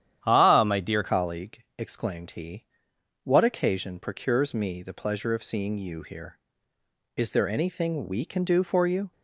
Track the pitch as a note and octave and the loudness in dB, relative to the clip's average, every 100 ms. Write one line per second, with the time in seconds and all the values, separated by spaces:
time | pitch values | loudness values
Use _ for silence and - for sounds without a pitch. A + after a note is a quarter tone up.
0 | _ _ - A#2+ F3+ D3 G#2 G2+ F#2+ G#2+ | _ _ 4 6 8 6 4 0 0 0
1 | G#2 G2+ F2 E2+ G2 - _ - A2+ - | 2 0 0 -6 -10 -14 _ -10 -8 -4
2 | G#2+ F2 E2+ - E2 F#2+ _ _ _ _ | -6 -6 -12 -10 -10 -12 _ _ _ _
3 | _ _ - C#3 A#3 - B2 F#2+ G2 F2+ | _ _ 4 4 4 2 0 0 -4 -8
4 | - - - B2 C#3+ A2+ G2+ F2+ F2+ - | -8 -6 0 0 0 -2 -4 -4 -10 -6
5 | G#2+ G#2 A#2 A2+ - G#2+ G2+ G#2 F#2+ E2 | -4 -2 -2 -4 -4 -4 -2 -4 -6 -8
6 | D2 E2+ E2 _ _ _ _ _ _ _ | -10 -12 -14 _ _ _ _ _ _ _
7 | _ - A#2 B2 F#2+ A#2 F3+ - E3 D#3+ | _ -4 0 0 0 0 -2 -2 -2 -2
8 | F2+ F#2+ D#3 F#3 F3+ F3+ F#3 F3+ F3 F#3 | -4 -4 -2 -2 2 2 2 2 2 0
9 | G3+ _ | -4 _